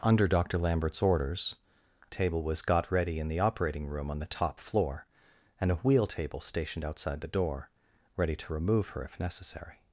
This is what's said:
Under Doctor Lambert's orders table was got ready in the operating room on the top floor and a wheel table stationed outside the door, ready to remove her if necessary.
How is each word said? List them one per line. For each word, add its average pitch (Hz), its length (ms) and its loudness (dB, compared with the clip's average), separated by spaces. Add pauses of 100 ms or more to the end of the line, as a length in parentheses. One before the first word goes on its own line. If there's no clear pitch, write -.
Under 110 240 6
Doctor 87 300 2
Lambert's 85 440 0
orders 87 540 0 (540)
table 82 340 0
was 78 180 0
got 85 300 2
ready 87 280 0
in 78 80 -2
the 80 120 -2
operating 78 480 0
room 73 220 -4
on 73 100 -4
the 78 60 -4
top - 340 -2
floor 78 460 -2 (540)
and 92 120 2
a 87 40 4
wheel 123 300 4
table 73 340 -6
stationed 78 460 -4
outside 76 340 -4
the 78 80 -6
door, 78 420 -2 (460)
ready 80 200 0
to - 180 -8
remove 95 360 2
her 69 140 -8
if - 160 -14
necessary. - 600 -6 (140)